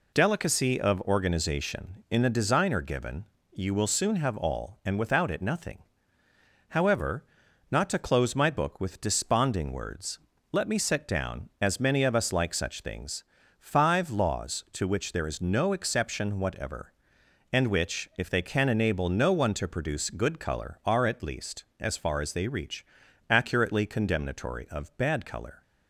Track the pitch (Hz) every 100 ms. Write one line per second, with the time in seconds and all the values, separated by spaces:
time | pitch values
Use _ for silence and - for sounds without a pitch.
0 | _ - 190 208 175 - 127 127 101 95
1 | 98 98 92 85 80 73 - - - 95
2 | _ 117 123 113 104 131 190 101 67 69
3 | 60 71 - _ _ - 95 98 107 -
4 | 196 208 143 104 82 60 58 - - 98
5 | 113 135 175 78 95 165 - - _ _
6 | _ _ _ _ _ _ _ 160 190 190
7 | 69 120 _ _ _ _ _ 139 196 -
8 | - 127 123 135 151 127 71 - 92 -
9 | 107 - - 117 135 98 71 65 53 -
10 | - - _ _ _ 185 208 214 - 147
11 | - 82 62 60 - _ 101 - 131 139
12 | 131 117 - 90 85 - 69 - - 55
13 | - - _ _ _ _ - 147 156 175
14 | 170 104 87 62 57 - - - 95 98
15 | - 90 78 73 90 104 185 190 - 123
16 | 113 - 104 101 95 - 69 60 - _
17 | _ _ _ _ _ 127 123 98 85 -
18 | - - 90 95 - 139 139 110 113 95
19 | 90 95 156 180 123 98 92 87 76 73
20 | - 87 123 - - 60 57 - - 117
21 | 120 - 78 64 - - _ _ - -
22 | 82 73 76 87 101 127 73 - _ -
23 | - _ _ 113 - 123 117 107 104 -
24 | 101 82 69 67 64 62 - 78 71 -
25 | 135 143 - 58 58 - _ _